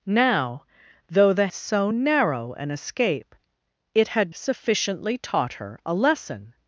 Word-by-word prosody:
Now, 195 - +2 0.4
though 195 +3 +6
the 200 +1 +2
So 205 +1 -1
narrow 225 - +1
an 140 +2 -8
escape, 145 - -3 0.6
it 220 0 +5
had 200 -8 0
sufficiently 220 -3 -1
taught 125 - -2
her 105 +2 -12
a 165 - -2
lesson. 180 - -1
200 Hz, 125 wpm, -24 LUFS, 145-230 Hz, 0.6 s, though